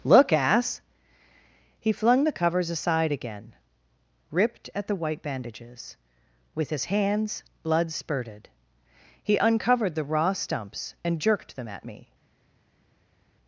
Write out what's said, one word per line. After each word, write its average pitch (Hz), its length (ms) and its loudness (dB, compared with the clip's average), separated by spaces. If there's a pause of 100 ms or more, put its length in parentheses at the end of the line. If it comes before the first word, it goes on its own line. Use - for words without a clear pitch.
Look, 208 300 8
ass!" 151 480 0 (960)
He 220 120 0
flung 240 320 4
the 311 80 2
covers 170 400 0
aside 160 400 0
again, 113 420 -8 (760)
ripped 196 420 -2
at 202 140 -6
the 208 80 0
white 160 280 -4
bandages 123 760 -10 (580)
with - 140 -2
his 147 160 -4
hands 208 580 -2 (200)
Blood 160 280 0
spurted. 113 560 -8 (760)
He - 160 2
uncovered 226 580 2
the 156 100 -2
raw 156 280 0
stumps - 720 -8
and 170 160 -2
jerked - 380 -2
them 120 100 -8
at 104 180 -10
me. 107 260 -16 (1400)